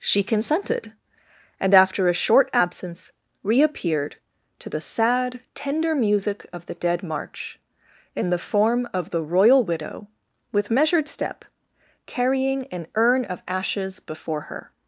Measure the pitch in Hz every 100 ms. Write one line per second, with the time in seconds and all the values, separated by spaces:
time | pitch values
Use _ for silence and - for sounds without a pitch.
0 | - 214 190 214 - 320 - - 214 _
1 | _ _ _ _ _ _ 190 190 190 -
2 | 180 170 - 240 277 247 175 - 180 170
3 | - _ _ _ 196 240 302 285 175 151
4 | 143 - _ _ _ _ - 156 - -
5 | 226 247 254 247 _ - 277 311 320 302
6 | 214 208 208 202 - 175 - 175 175 175
7 | 165 147 110 - - - _ _ _ _
8 | _ - 185 175 - 208 214 240 247 185
9 | 165 170 151 175 214 269 180 165 - -
10 | 202 _ _ _ _ 202 - 233 302 339
11 | 285 - 151 - - _ _ _ _ _
12 | - - 247 262 269 269 254 180 165 220
13 | 233 262 247 185 - 185 190 208 190 185
14 | - 156 - 151 - - - _